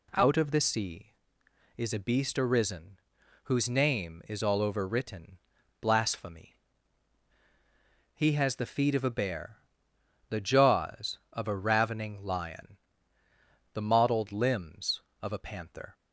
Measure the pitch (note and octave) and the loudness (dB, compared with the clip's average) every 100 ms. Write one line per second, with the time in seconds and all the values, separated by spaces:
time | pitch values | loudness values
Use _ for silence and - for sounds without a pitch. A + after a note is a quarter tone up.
0 | _ F3+ E3+ D3+ D3+ D3+ - A2+ F#2+ E2+ | _ 2 4 4 0 0 0 -2 -6 -10
1 | - _ _ _ _ _ _ - A#2 G#2+ | -16 _ _ _ _ _ _ -8 -6 -4
2 | G2 B2+ C#3 - B2+ B2 G#2+ F2 F2+ G2 | 0 0 0 -2 2 2 2 -4 -12 -20
3 | _ _ _ _ - B2+ A#2+ B2 D3+ A#2+ | _ _ _ _ -2 0 2 2 2 0
4 | E2+ E2 - G#2+ G#2+ G2+ G#2 G2+ F#2+ A#2 | -4 -10 -10 -2 2 2 2 0 -2 -2
5 | - E2+ F2 F#2+ _ _ _ _ A2 A2 | -4 -12 -14 -20 _ _ _ _ 2 2
6 | A2 - F2 E2 E2+ _ _ _ _ _ | 2 -6 -10 -16 -20 _ _ _ _ _
7 | _ _ _ _ _ _ _ _ _ _ | _ _ _ _ _ _ _ _ _ _
8 | _ _ D#3 D3 C#3 - A#2+ - C#3+ C3+ | _ _ 2 2 0 -2 -6 0 2 2
9 | B2+ A#2 G2 D#2+ D#2+ - _ _ _ _ | 0 -2 -4 -4 -10 -16 _ _ _ _
10 | _ _ _ A2 G2+ C3 C#3 G2 D#2+ - | _ _ _ -6 2 6 6 6 0 -10
11 | - - _ - G#2+ G2 G#2 A2 A2+ A2 | -14 -14 _ -6 -4 -2 2 4 4 -2
12 | G#2+ G2+ G2 F2+ E2+ A#1+ - G2+ _ _ | -6 -8 -4 -4 -4 -12 -18 -20 _ _
13 | _ _ _ _ _ _ _ A2 G#2+ A2+ | _ _ _ _ _ _ _ -6 4 6
14 | A#2+ A2+ G2 G2+ B2 A#2 E2 E2 - - | 6 2 -2 0 0 0 -4 -10 -8 -8
15 | _ _ G2+ G2+ - G2 E2 - - - | _ _ -8 -6 -8 -12 -12 -14 -14 -16
16 | _ | _